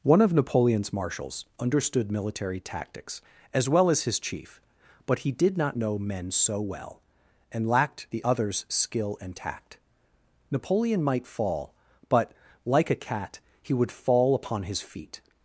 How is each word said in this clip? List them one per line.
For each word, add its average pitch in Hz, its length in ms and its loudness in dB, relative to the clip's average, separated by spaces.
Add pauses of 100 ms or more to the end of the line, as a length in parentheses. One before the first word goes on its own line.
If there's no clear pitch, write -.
One 165 180 8
of 208 120 4
Napoleon's 123 580 4
marshals 85 540 -6 (140)
understood 123 520 0
military 101 480 -4
tactics - 640 -12 (320)
as 131 160 2
well 180 180 6
as 151 180 2
his 113 140 -2
chief, - 400 -10 (460)
but 131 140 2
he 139 120 -2
did 180 280 0
not 147 180 -2
know 110 240 -2
men 95 320 -4
so 104 300 0
well, 90 400 -8 (500)
and 113 160 -2
lacked 127 420 2
the 113 140 -6
other's 113 460 -2
skill 104 500 -4
and 92 160 -10
tact. - 440 -12 (760)
Napoleon 202 500 0
might 131 240 0
fall; 87 460 -4 (380)
but, 117 220 4 (340)
like 139 240 2
a 139 120 0
cat, 101 380 -8 (220)
he - 100 -4
would 123 180 2
fall 127 440 4
upon 110 300 -4
his 95 180 -6
feet. - 400 -16 (220)